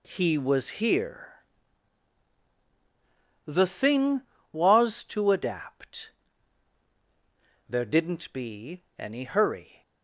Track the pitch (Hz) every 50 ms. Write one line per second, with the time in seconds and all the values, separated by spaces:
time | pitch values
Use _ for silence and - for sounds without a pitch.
0 | _ - - - 180 170 156 147 131 131 139 135 123 - - - 214 233 185 123
1 | 98 76 - - - - - _ _ _ _ _ _ _ _ _ _ _ _ _
2 | _ _ _ _ _ _ _ _ _ _ _ _ _ _ _ _ _ _ _ _
3 | _ _ _ _ _ _ _ _ _ - 143 170 190 180 - - 262 285 294 277
4 | 269 285 277 262 - _ _ _ _ _ - 156 170 185 208 226 240 226 214 -
5 | - - - 208 208 202 196 - - 120 98 85 - - _ _ - _ - -
6 | - - _ _ _ _ _ _ _ _ _ _ _ _ _ _ _ _ _ _
7 | _ _ _ _ _ _ _ _ _ _ _ _ _ - 123 123 120 107 127 160
8 | 160 170 175 165 - - - 135 123 117 107 104 107 139 180 180 _ _ _ -
9 | - 107 107 120 131 - - 202 214 160 110 90 85 - - _ _ _ _ _